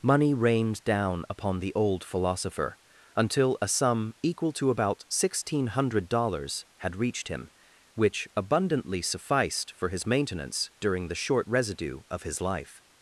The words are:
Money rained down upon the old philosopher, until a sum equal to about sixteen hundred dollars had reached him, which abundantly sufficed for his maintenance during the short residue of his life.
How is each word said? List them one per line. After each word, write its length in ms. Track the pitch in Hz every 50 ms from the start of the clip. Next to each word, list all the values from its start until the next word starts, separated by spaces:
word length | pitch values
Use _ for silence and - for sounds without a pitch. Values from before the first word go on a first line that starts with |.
Money 320 | - 127 139 147 147 147 143
rained 500 | 123 113 117 117 113 113 110 107 - _
down 420 | 117 107 101 101 95 90 87 - -
upon 300 | - - - 101 92 92
the 140 | 90 98 -
old 300 | 104 107 104 95 87 -
philosopher, 760 | - - 92 90 90 92 - - 95 - - 73 64 - _ _ _ - - - - -
until 420 | 113 113 110 - 139 131 131 123 -
a 80 | - 98
sum 460 | - - 139 127 120 113 110 110 - _
equal 300 | - 165 170 - 170 160
to 180 | 147 - 139 131
about 340 | 120 120 110 98 101 - - _
sixteen 600 | - - - 185 - - - - 156 147 131 117
hundred 400 | 95 127 139 127 110 107 90 87
dollars 560 | 117 117 117 110 87 73 69 71 - - - _ _ _
had 180 | - 92 87
reached 320 | 92 120 123 - - - -
him, 220 | 80 64 - - _ _ - - - - _ _ _
which 320 | 110 110 101 - - - - _
abundantly 680 | 107 98 98 139 165 190 180 160 131 - - 95 90
sufficed 680 | 82 - - 87 - - 143 139 113 80 - - - -
for 180 | - - 92 90
his 160 | 95 87 -
maintenance 640 | 107 120 139 143 - 104 82 71 64 - - - - _ _
during 280 | 104 104 92 90 90
the 80 | 80 87
short 320 | - - - 139 120 -
residue 540 | 101 113 127 123 104 92 - 85 69 65 67 - _
of 120 | - 90
his 180 | - 82 73 -
life. 440 | 87 92 95 80 69 - - - _ _ _ _